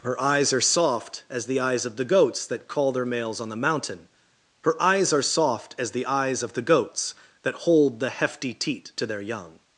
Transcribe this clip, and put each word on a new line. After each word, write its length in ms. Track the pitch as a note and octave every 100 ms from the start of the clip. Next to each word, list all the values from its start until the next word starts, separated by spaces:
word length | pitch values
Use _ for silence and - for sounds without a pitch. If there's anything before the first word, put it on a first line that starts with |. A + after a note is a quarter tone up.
Her 160 | B2 B2
eyes 320 | C3+ C#3+ C3+
are 100 | C3
soft 600 | - F3 E3 A#2 - - _
as 160 | B2+
the 140 | A2+ C3
eyes 260 | B2+ B2
of 100 | A#2+
the 100 | A2
goats 420 | A#2+ F#3 C3+ - -
That 200 | A#2 -
call 240 | D#3 C#3
their 140 | B2+
males 340 | B2 A#2+ A2+ G#2+
on 100 | A2+
the 60 |
mountain, 520 | A2 C#3+ D3+ - F2+ D#2+ _ _ _ _ _
Her 180 | D3+ D#3+
eyes 320 | F3 F#3+ F3+
are 80 | D3
soft 540 | C3 - D3+ A2 - -
as 140 | A#2
the 140 | B2
eyes 360 | B2+ C#3 C3+ B2
of 120 | A#2
the 80 | -
goats 520 | A#2 D#3 G#2 - - - - _
That 120 | C3+
hold 440 | - F3 E3 C#3 A2+
the 100 | B2+
hefty 440 | - D3 - C3
teat 380 | A2 - G#2+ -
to 100 | -
their 160 | A#2 G#2
young. 380 | G2+ A2+ E2+ D#2+ _